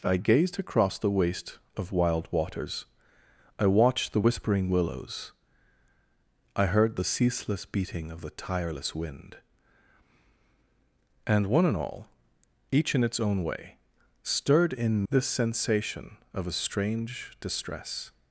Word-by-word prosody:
I 95 - +3
gazed 145 - +4
across 100 - +1
the 105 - 0
waste 95 -2 -1 0.2
of 95 - -5
wild 85 -3 +1
waters; - - -3 0.7
I 100 - +4
watched 115 +6 +4
the 105 - +3
whispering 105 -4 +2
willows; 90 -2 -2 1.2
I 100 - +3
heard 110 +4 +4
the 90 - -1
ceaseless 120 -3 0
beating 90 -5 -4
of 80 +1 -11
the 75 -2 -9
tireless 85 -7 -4
wind; 80 -3 -9 1.9
and, 105 -2 +3
one 155 - +5
and 170 - +3
all, - - -7 0.6
each 145 +2 +3
in 125 - +4
its 120 0 +1
own 100 -4 0
way, 80 - -6 0.5
stirred 160 +3 +4
in 110 -4 0
this 135 -1 +3
sensation 115 -3 -1 0.2
of - - -4
a - - -5
strange 115 +4 -3
distress. - - -5
105 Hz, 130 wpm, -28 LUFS, 90-120 Hz, 1.9 s, one